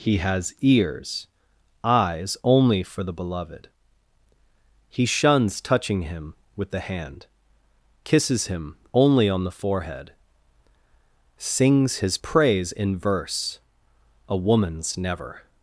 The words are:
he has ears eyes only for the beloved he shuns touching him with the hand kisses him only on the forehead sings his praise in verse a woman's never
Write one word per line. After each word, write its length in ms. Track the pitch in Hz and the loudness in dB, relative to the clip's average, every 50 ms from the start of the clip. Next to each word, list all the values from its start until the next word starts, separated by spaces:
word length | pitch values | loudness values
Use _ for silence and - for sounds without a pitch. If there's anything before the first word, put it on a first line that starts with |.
he 160 | - 113 107 | 0 0 0
has 380 | 95 85 95 95 95 90 - - _ | 0 0 -2 -2 -2 -4 -8 -8 _
ears 640 | - 135 135 117 95 78 65 67 67 - - - - _ _ _ _ _ _ _ _ _ _ _ - | 4 4 6 6 4 2 -2 -10 -12 -10 -12 -12 -12 _ _ _ _ _ _ _ _ _ _ _ 0
eyes 520 | 113 123 120 101 90 85 80 92 98 - - - | 2 4 4 2 0 -2 -6 -6 -8 -8 -2 2
only 380 | 120 127 135 135 123 107 95 | 4 4 6 6 4 2 2
for 220 | 87 - - - 95 | -2 -6 -8 -8 -8
the 100 | 90 85 | -8 -6
beloved 540 | 90 92 87 90 90 85 78 73 - - _ _ _ _ _ _ _ _ _ _ _ _ _ _ _ _ _ _ _ _ _ _ _ _ _ | -8 -8 -6 -6 -8 -8 -10 -14 -20 -20 _ _ _ _ _ _ _ _ _ _ _ _ _ _ _ _ _ _ _ _ _ _ _ _ _
he 160 | - - 123 | -2 -2 -2
shuns 560 | 117 - - - 147 147 135 120 101 - - | 0 0 2 4 4 4 4 2 0 -2 -6
touching 400 | - - 135 120 - - 104 95 | -2 0 0 0 0 -2 -4 -4
him 320 | 82 76 87 82 76 78 - _ _ _ _ | -4 -6 -8 -10 -12 -14 -16 _ _ _ _
with 160 | - 98 - | -10 -8 -6
the 80 | - 92 | -6 -8
hand 480 | - - 92 87 78 67 65 - - _ _ _ _ _ _ _ _ _ _ _ _ _ _ _ _ | -8 -8 -8 -8 -10 -12 -14 -18 -20 _ _ _ _ _ _ _ _ _ _ _ _ _ _ _ _
kisses 440 | - - 151 - - 131 113 - | 2 2 2 2 2 -2 -2 -2
him 300 | - 92 85 78 73 - _ _ _ - | -4 -6 -8 -8 -12 -14 _ _ _ 4
only 340 | 123 135 143 139 127 107 101 | 4 6 6 6 4 4 2
on 140 | 95 92 92 | 2 0 -2
the 80 | 90 | -4
forehead 640 | - - - 101 98 92 80 - 73 65 78 - _ _ _ _ _ _ _ _ _ _ _ _ _ _ _ _ _ _ _ _ _ _ _ _ _ | -6 -6 -4 -2 -2 -2 -4 -8 -12 -12 -14 -18 _ _ _ _ _ _ _ _ _ _ _ _ _ _ _ _ _ _ _ _ _ _ _ _ _
sings 600 | _ - - - - 127 135 139 139 135 123 - | _ -8 -6 0 2 4 6 6 4 4 2 0
his 200 | - 104 95 - | -2 -2 -2 -4
praise 560 | - - - - 160 151 131 104 92 90 87 | -4 -8 0 2 2 4 4 2 0 -2 -6
in 260 | - - 104 98 98 | -6 -4 -2 -2 -2
verse 600 | 90 - 101 98 87 80 - - - - - - _ _ _ _ _ _ _ _ _ _ _ _ _ _ - | -2 -2 -2 -2 -2 -4 -8 -8 -8 -8 -8 -12 _ _ _ _ _ _ _ _ _ _ _ _ _ _ -4
a 80 | 101 | -4
woman's 600 | 95 90 104 113 113 101 85 80 80 80 - - | -2 2 4 4 4 2 0 -4 -8 -8 -8 -6
never 520 | 95 92 92 90 82 67 60 - - _ _ _ _ | -6 -4 -4 -6 -6 -10 -16 -16 -20 _ _ _ _